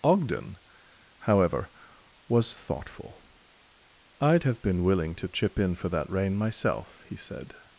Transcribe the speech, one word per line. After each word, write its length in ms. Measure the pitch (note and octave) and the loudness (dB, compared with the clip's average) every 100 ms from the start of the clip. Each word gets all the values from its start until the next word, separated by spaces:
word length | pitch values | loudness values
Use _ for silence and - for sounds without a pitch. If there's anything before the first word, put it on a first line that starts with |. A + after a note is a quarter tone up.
Ogden, 540 | D3+ G3 C3 A1 G#1 G2 - - - - - _ | 4 4 2 -4 -6 -16 -20 -20 -20 -20 -20 _
however, 500 | - G2+ F2 B1+ - - - - - _ - | 2 4 4 0 -6 -16 -20 -20 -20 _ 0
was 260 | A#2 A2+ | 2 2
thoughtful. 680 | - - C#2 - - - - - - _ _ _ _ _ _ _ _ | -6 -6 -6 -6 -14 -16 -16 -20 -20 _ _ _ _ _ _ _ _
"I'd 240 | D3 E3 | 2 4
have 180 | C3 A#2 | 2 0
been 220 | G#2 F2+ | 0 2
willing 320 | F2+ F#2+ D#2+ | 2 2 0
to 120 | E2+ F#2 | -6 -6
chip 320 | - G#2 - | -2 -2 0
in 160 | F#2+ | 0
for 140 | F2 F2+ | 0 -2
that 220 | E2 - | -2 -2
rain 260 | F#2+ F#2+ G2 | -2 0 0
myself," 680 | A2 G#2+ G#2+ A1+ - - - | -2 0 -2 -2 -8 -20 -14
he 80 | - | -12
said. 400 | - - - - - | -10 -12 -12 -18 -20